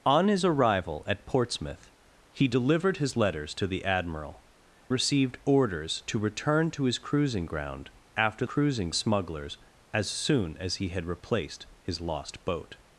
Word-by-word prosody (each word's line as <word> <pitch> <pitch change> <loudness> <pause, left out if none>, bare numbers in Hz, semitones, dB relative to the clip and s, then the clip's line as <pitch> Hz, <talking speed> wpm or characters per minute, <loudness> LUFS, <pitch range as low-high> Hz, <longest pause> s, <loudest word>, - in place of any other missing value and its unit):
On 155 +8 +6
his 200 -3 +3
arrival 130 - +3
at - - -3
Portsmouth, - - -2 0.4
he 140 - +3
delivered 155 +9 +3
his 140 -4 -1
letters 90 -10 0
to 100 - -2
the 95 -1 -4
admiral, 85 -6 -2 0.5
received 130 0 +3
orders 115 - +2
to 115 - -1
return 130 +10 +1
to 140 - -3
his 125 -2 +2
cruising 135 - 0
ground 70 -3 -7 0.3
after 110 +3 +2
cruising 125 - 0
smugglers 85 -8 -1 0.4
as - - +1
soon 80 - +1
as 95 0 -3
he 100 -1 -3
had 90 -1 -5
replaced 85 -1 -4
his 85 -3 -5
lost 80 -4 -7
boat. - - -5
105 Hz, 150 wpm, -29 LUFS, 85-140 Hz, 0.5 s, On